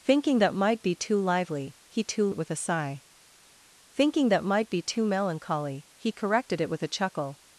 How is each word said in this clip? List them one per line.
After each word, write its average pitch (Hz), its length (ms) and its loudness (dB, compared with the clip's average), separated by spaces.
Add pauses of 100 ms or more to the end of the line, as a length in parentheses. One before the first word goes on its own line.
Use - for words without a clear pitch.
Thinking 277 360 4
that 190 160 4
might 202 260 2
be 180 140 0
too 208 260 0
lively, 175 560 -2 (100)
he - 160 -4
too 202 260 0
it 196 80 -2
with 160 120 -6
a 160 80 -4
sigh. 147 460 -4 (880)
Thinking 294 360 4
that 180 160 4
might 202 260 0
be 175 100 0
too - 240 -2
melancholy, 160 920 -4
he 226 160 -4
corrected 202 480 -2
it 160 100 0
with 160 140 -4
a 151 40 -6
chuckle. 151 520 -6 (180)